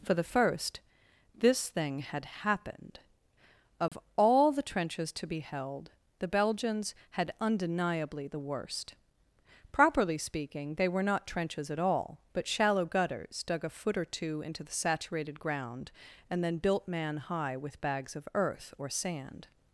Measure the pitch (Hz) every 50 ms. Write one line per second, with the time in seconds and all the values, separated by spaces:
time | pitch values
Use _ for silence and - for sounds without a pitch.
0 | - - 185 170 165 - - 247 233 180 160 165 - - - - _ _ _ _
1 | _ _ _ _ _ _ _ - 226 240 262 - - - - 175 156 143 135 139
2 | 135 - - 143 139 - - - - 208 208 - - - - - - - _ -
3 | - _ _ _ _ _ _ _ _ - _ _ _ _ _ _ 170 160 - -
4 | _ _ _ - 208 220 247 269 285 302 277 285 277 - - 190 170 160 - -
5 | 165 156 - - - 156 165 160 147 - - 139 135 135 139 139 160 - _ _
6 | _ _ _ _ - 170 202 202 208 220 220 208 - 226 214 214 208 - - -
7 | - _ - - 175 - - _ 220 220 226 196 185 170 170 175 175 175 170 160
8 | 156 143 - 147 139 143 - 151 139 139 143 120 - - - - - - - _
9 | _ _ _ _ _ _ _ _ _ _ - - - - - - 285 330 311 285
10 | 214 170 160 151 - - - 156 147 - - 151 143 147 156 151 185 180 175 190
11 | 190 202 202 - - - - 175 170 160 - - 147 147 151 151 175 190 170 127
12 | - - 156 - _ _ _ 185 - - - - 220 208 202 190 175 165 - 190
13 | 180 160 131 107 - - - - - - 175 156 - 160 - - - 214 202 190
14 | 165 - - - 170 160 156 151 - 156 156 - 151 - - - - 170 160 156
15 | - - 175 160 151 156 147 - - 160 147 139 131 117 120 131 147 - - -
16 | - - - - _ _ 180 175 175 170 170 160 - 196 196 - - - 175 165
17 | 160 151 151 147 131 - 175 165 151 135 131 131 143 147 - - - 147 139 135
18 | 131 - - 151 143 - - 208 190 147 - - - - - - 143 135 - -
19 | - 185 170 143 131 - - - - - _ _ _ _